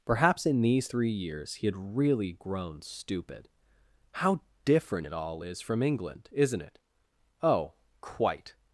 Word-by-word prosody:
Perhaps 165 +11 +5
in 140 -7 +4
these 125 +2 +4
three 120 -3 0
years 80 -8 -5
he 110 - -4
had 100 +2 -3
really 135 -10 +3
grown 90 -4 -7
stupid. 90 -3 -8 0.6
"How 190 +1 +2 0.2
different 145 - +3
it 75 - -11
all 80 0 -6
is 90 +1 -8
from 115 +3 0
England, 145 -2 -2
isn't 140 -4 +3
it?" - - -16 0.6
"Oh, - - +3 0.3
quite!" - - -2
110 Hz, 145 wpm, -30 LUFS, 90-140 Hz, 0.6 s, Perhaps